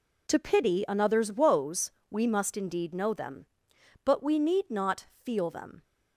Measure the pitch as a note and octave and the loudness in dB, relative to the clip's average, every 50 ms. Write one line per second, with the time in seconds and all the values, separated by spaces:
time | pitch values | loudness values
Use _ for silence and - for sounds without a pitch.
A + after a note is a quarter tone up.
0 | _ _ _ _ _ - - D4+ - - - G#4 - G#3+ F3 F#3 - - G3+ G3+ | _ _ _ _ _ 0 0 0 2 2 2 2 4 2 0 0 -2 -2 0 0
1 | G#3 G#3+ A3 A3+ A3+ G#3 G3 G#3+ D#4 D#4 G#3 D3+ C3+ D3 F3 - - - _ _ | 2 2 2 2 2 0 0 2 4 4 4 4 0 -4 -6 -6 -6 -8 _ _
2 | _ _ - G#3+ A#3 A#3+ A3 G3+ G3+ - - G#3+ G3 F3+ E3 F3 E3+ E3 E3+ F3+ | _ _ -4 -2 0 2 0 0 -2 -2 -6 -6 -6 -4 -4 -6 -6 -6 -6 -4
3 | G3 A3 G#3+ - C#3 B2+ C3+ - D#3 _ _ _ _ _ _ _ _ - _ _ | -2 -4 -4 -4 -8 -10 -10 -14 -18 _ _ _ _ _ _ _ _ -20 _ _
4 | _ C4+ C4+ - B3+ D4 D#4 D#4 D4 D#4+ F4+ G4 G4 _ A3 G3 G3 F#3+ F#3+ - | _ 2 2 2 2 0 2 2 4 4 2 2 0 _ -2 -2 0 0 -2 -4
5 | - _ _ _ _ B3+ A#3 G3+ F3 E3 D#3+ - F2+ - - - _ _ _ _ | -8 _ _ _ _ -4 -2 0 -2 -2 -4 -8 -14 -14 -18 -20 _ _ _ _
6 | _ _ _ | _ _ _